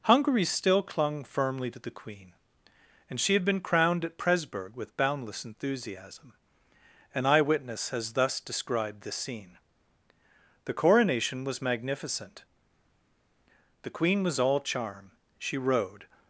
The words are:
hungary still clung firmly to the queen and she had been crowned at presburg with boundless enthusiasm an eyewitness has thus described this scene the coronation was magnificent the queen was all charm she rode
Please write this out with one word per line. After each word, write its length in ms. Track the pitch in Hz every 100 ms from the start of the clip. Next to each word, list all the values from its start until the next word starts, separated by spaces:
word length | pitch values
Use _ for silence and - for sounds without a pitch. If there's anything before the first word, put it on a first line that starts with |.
hungary 400 | - 254 285 247
still 360 | 175 - 190 190
clung 420 | 190 - 151 151
firmly 460 | - - 135 131 127
to 100 | 123
the 120 | 120
queen 420 | - - 101 92 _ _ _ _ _ _ _ _
and 100 | 127
she 140 | -
had 120 | 196
been 160 | 185 196
crowned 420 | 185 165 165 175
at 140 | 160 -
presburg 580 | 175 180 147 101 95
with 220 | 117 107 -
boundless 480 | 139 143 113 98
enthusiasm 880 | 117 104 139 135 117 92 95 - - _ _ _ _ _ _ _ _
an 140 | 135 131
eyewitness 640 | 151 147 156 127 110 -
has 240 | 123 110
thus 260 | 120 131 -
described 640 | - - - 120 107 104
this 120 | 110
scene 460 | - - 113 92 90 _ _ _ _ _ _ _ _ _ _ -
the 60 |
coronation 680 | 123 156 226 208 123 - 131
was 180 | 135 127
magnificent 840 | 131 120 127 139 147 - 95 - _ _ _ _ _ _ _ _ _ _ _ _ _ _
the 80 | -
queen 320 | - 170 202
was 160 | 185 135
all 200 | 127 143
charm 520 | - 131 110 98 98 _ _ _
she 180 | - 139
rode 500 | 131 127 92 104 - _